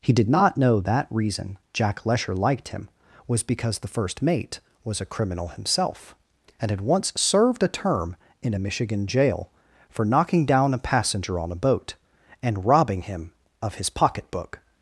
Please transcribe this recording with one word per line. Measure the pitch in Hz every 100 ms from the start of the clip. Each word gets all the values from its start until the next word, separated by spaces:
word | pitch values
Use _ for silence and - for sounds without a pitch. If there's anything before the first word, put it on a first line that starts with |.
He | -
did | 120 104
not | 160 202 -
know | 131 107
that | 87 123 -
reason | 110 107 95 92 101 _
Jack | - 107 104
Lesher | 113 120 -
liked | 92 110 139 -
him | 95 101 _ _ - -
was | 120
because | - 117 117 104
the | 104
first | - 95 -
mate | 143 156 - - _ _
was | 113 101
a |
criminal | 95 - 104 87 85
himself | - 92 - 185 - - - _ _ _ _
and | 110
had | 98
once | 101 185 -
served | - - 196 240 240
a | 180
term | - 196 123 85 92 _ _
in | 123
a | 98
Michigan | 98 - 113 107 95
jail | 123 139 85 - _ _ _ _
for | -
knocking | 107 135 175 175 139
down | 135 139
a | 127
passenger | - 127 - 101 90 90
on | 85
a | 90
boat | 135 110 - - _ _ _ -
and | 127 98 98
robbing | 147 127 95
him | 92 90 80 _ _ _
of | 110 -
his | -
pocketbook. | - 156 - - 92 - - _ _